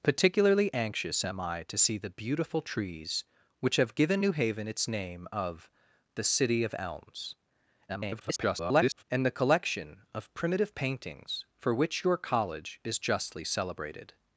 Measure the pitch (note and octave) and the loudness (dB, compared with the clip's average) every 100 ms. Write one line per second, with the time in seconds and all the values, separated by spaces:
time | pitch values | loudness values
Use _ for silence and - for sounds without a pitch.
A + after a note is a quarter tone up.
0 | - - F#3 G#3 G3+ G3+ G#3 B2 A2 - | 2 4 4 6 4 4 2 0 -2 -4
1 | E2+ - F#2+ F#2+ F2 E2+ E2 G2+ - G#2+ | -4 -2 -2 -4 -4 -6 -4 4 6 4
2 | G2+ - G#2+ D3 D#3+ D#3+ - - G2 D#2+ | -4 -8 -4 -2 0 -2 -2 -2 -2 -6
3 | D#2+ - - _ _ _ B2+ - A#2+ - | -6 -6 -6 _ _ _ 2 4 2 4
4 | D#3 G3 G3 D#3 A2+ G#2+ G#2+ A2 - G#2+ | 4 4 2 2 0 0 -6 -4 -2 -2
5 | F#2 F2 F2 G#2+ F#2 E2 - _ _ _ | -4 -8 -6 -4 -4 -6 -16 _ _ _
6 | _ - G#2+ - B2 A#2 A2+ - F2+ D2+ | _ -4 -2 2 2 2 0 -4 -6 -8
7 | - - - - _ _ _ _ - F#2+ | -14 -14 -14 -14 _ _ _ _ -10 -6
8 | G#2 - - - G#2 - F2 C#3+ C3+ - | -4 -6 -6 0 0 0 2 4 4 0
9 | _ B2+ C3 - D#3 E3 - - D2+ G2 | _ 0 0 2 4 4 2 -6 -8 -14
10 | _ A2 - - E3+ F#3 G#3 - C3+ C3+ | _ -12 -10 -4 -2 0 -2 -2 -4 -4
11 | - C#2 - - - _ B2+ A#2 D#3+ - | -8 -14 -10 -10 -10 _ 0 2 0 2
12 | F3+ F3 - A#2+ G2+ D#2 D#2+ - - - | 0 0 2 0 2 -4 -10 -10 -6 -4
13 | - G2+ - - D#2+ - F#2 E2+ D2+ - | 0 0 -2 -8 -4 -2 -2 -4 -8 -10
14 | - _ _ | -16 _ _